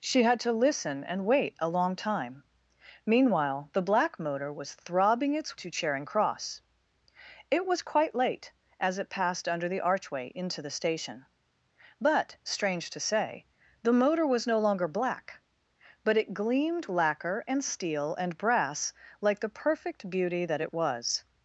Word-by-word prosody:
She 255 -3 +5
had 240 +1 +5
to 240 0 +1
listen 225 - +1
and 190 +5 -4
wait 265 +2 +3
a 160 0 0
long 180 +2 +1
time. 185 - -4 0.6
Meanwhile 150 - +3
the 195 - +1
black 215 - +3
motor 145 -3 -4
was 145 -1 -9
throbbing 220 +11 +2
its 310 -1 -5
to 180 - -10
Charing 145 -3 -2
Cross. 210 -1 -1 0.9
It 365 +2 +2
was 360 -2 +1
quite 305 -2 +2
late 255 +1 -1 0.3
as 185 0 +1
it 195 - -5
passed 180 -2 -1
under 170 +1 -1
the 190 +1 -3
archway 145 -8 -1
into 180 -3 -5
the 145 - -9
station. 160 +1 -3 0.7
But, 300 +2 +2
strange 185 -5 -1
to 150 - -10
say, 215 +6 -1 0.4
the 235 +1 +4
motor 300 +6 +5
was 245 -3 +1
no 225 -1 +3
longer 200 -5 +2
black, 245 +10 -3 0.6
but 220 0 +3
it 215 -2 +2
gleamed 275 - 0
lacquer 170 +3 +1
and 270 +1 -1
steel 155 - -2
and 180 -2 -4
brass 205 - +1 0.3
like 205 -1 +2
the 220 -1 -4
perfect 305 - -2
beauty 175 -1 -1
that 155 -3 -2
it 160 - -4
was. 160 -8 0
190 Hz, 160 wpm, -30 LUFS, 165-240 Hz, 0.9 s, She